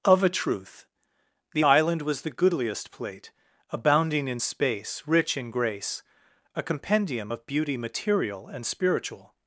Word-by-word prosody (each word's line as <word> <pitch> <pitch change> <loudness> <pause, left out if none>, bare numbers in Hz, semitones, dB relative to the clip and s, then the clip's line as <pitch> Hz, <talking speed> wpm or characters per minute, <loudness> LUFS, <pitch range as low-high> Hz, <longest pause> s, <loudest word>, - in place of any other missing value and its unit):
Of 190 -1 +7
a 185 - +6
truth 100 - -4 0.7
the 155 0 +3
island 155 +3 +6
was 150 -2 -2
the 160 - -4
goodliest 135 - 0
plate, - - -10 0.4
abounding 150 +2 +3
in 125 -1 -3
space, 115 -2 -2
rich 165 -1 +3
in 120 -4 -6
grace, 115 -5 -2 0.5
a - - -3
compendium 150 - -1
of 115 0 -6
beauty 145 0 -1
material 115 - -2
and 120 - -10
spiritual. 180 - -2
145 Hz, 140 wpm, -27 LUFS, 115-165 Hz, 0.7 s, Of